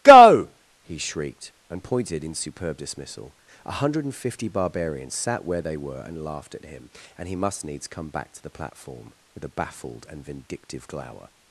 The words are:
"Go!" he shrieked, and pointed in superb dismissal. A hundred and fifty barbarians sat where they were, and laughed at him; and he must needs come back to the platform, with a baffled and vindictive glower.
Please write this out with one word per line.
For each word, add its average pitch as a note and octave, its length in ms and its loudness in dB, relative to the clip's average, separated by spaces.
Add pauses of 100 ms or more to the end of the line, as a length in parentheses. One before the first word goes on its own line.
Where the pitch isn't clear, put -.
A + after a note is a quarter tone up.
"Go!" A#3 460 12 (320)
he - 160 -12
shrieked, - 540 -8 (180)
and F#2 140 -10
pointed F2 400 -4
in D#2+ 120 -8
superb D#2 420 -8
dismissal. - 580 -14 (300)
A - 60 -10
hundred D3 340 -4
and C#3 100 -8
fifty - 320 -8
barbarians E2 680 -6
sat - 280 -6
where F2 180 -4
they D#2 160 -8
were, C#2 240 -10
and D#2 220 -12
laughed D2+ 320 -12
at - 100 -18
him; C2 240 -20 (280)
and F2 100 -12
he F#2 80 -8
must F#2+ 300 -4
needs D2 220 -10
come D#2+ 220 -12
back D2+ 240 -10
to - 100 -20
the D2+ 60 -14
platform, B1 640 -16 (200)
with - 100 -16
a C#2 60 -12
baffled B1+ 600 -12
and D2 140 -16
vindictive C#2 640 -16
glower. A#1+ 440 -16 (180)